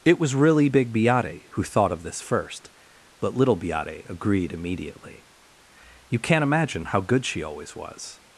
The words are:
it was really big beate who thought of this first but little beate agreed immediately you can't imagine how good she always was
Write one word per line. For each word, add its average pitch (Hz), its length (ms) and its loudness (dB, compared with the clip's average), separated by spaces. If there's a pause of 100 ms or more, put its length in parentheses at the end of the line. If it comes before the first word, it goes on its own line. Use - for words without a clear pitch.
it 175 160 6
was 147 140 0
really 147 340 6
big 131 280 2
beate 113 600 0
who 101 120 -2
thought 98 260 2
of 82 120 -6
this 85 180 -10
first - 500 -6 (480)
but 101 160 -4
little 123 220 4
beate 78 520 -6
agreed 92 440 0
immediately 82 720 -10 (840)
you 120 120 -2
can't 160 220 2
imagine 143 440 0
how 101 140 0
good 123 240 0
she - 180 -6
always 76 320 -10
was - 460 -14 (160)